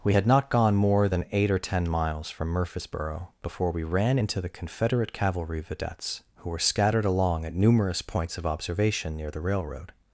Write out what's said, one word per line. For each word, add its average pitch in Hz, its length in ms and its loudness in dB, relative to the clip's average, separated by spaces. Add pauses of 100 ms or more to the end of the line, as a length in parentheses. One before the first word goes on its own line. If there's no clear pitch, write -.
We 101 120 4
had 98 120 4
not 131 240 4
gone 110 260 4
more 101 340 4
than 90 240 0
eight 101 180 2
or 98 80 2
ten 87 320 -2
miles 80 400 -2
from 80 200 -6
Murfreesboro 82 800 -4 (120)
before - 300 -2
we 82 120 -4
ran 101 360 0
into 107 240 -2
the 87 80 -6
Confederate 113 640 -2
cavalry 85 480 -2
vedettes - 640 -8 (160)
who 85 120 -8
were 82 80 -6
scattered 107 460 2
along 92 400 2
at 80 100 -8
numerous 101 480 4
points - 340 -4
of 82 80 -8
observation 82 720 -2
near 76 140 -6
the 78 100 -8
railroad. 85 520 -4 (220)